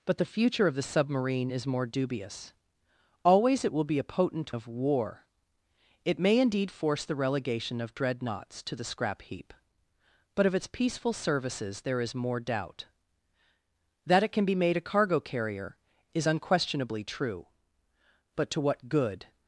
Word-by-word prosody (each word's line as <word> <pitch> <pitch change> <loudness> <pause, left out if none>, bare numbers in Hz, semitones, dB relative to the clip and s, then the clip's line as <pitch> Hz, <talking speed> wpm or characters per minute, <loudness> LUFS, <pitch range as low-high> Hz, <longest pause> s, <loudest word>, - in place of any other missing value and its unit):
But 185 - +1
the 180 - +2
future 225 0 +3
of 160 - 0
the 140 - -1
submarine 130 -3 0
is 130 0 -5
more 130 -1 0
dubious. 120 -5 -5 0.7
Always 240 +8 +7
it 220 - 0
will 155 - +2
be 150 -1 0
a - - -1
potent 160 -7 -1
of 120 0 -8
war. 130 +3 -1 0.8
It 175 +1 0
may 200 +6 +6
indeed 210 -7 +3
force 150 -3 -1
the 160 - -4
relegation 130 -4 -1
of 115 -1 -7
dreadnoughts 125 -6 -4
to - - -6
the - - -8
scrap - - -4
heap. - - -14 0.8
But 200 -1 +4
of 190 - +3
its 190 - -1
peaceful 250 -1 -1
services 130 - -3
there 130 -2 -1
is 120 0 -3
more 125 -1 -2
doubt. 115 -6 -5 1.2
That 185 +5 +7
it 220 - -2
can 210 -2 +2
be 195 0 +2
made 175 -2 +3
a 175 - 0
cargo 205 -6 +3
carrier 110 -7 -6 0.4
is 165 -1 0
unquestionably 150 - +1
true. - - -5 0.9
But - - -1
to - - 0
what 140 -3 -1
good? 125 - 0
140 Hz, 165 wpm, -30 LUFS, 125-180 Hz, 1.2 s, Always